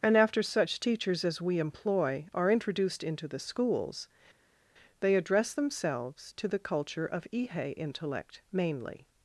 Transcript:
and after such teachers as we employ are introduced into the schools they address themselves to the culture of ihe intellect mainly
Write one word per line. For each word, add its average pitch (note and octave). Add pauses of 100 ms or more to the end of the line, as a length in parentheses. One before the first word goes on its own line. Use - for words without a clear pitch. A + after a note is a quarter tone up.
and A3
after A3
such -
teachers G3+
as E3+
we F3
employ D3+
are F3+
introduced G3+
into D#3
the C#3
schools F3+ (920)
they G3
address F#3+
themselves C#3+
to -
the G3
culture D#3+
of E3
ihe E3+
intellect C#3+ (100)
mainly D3+ (180)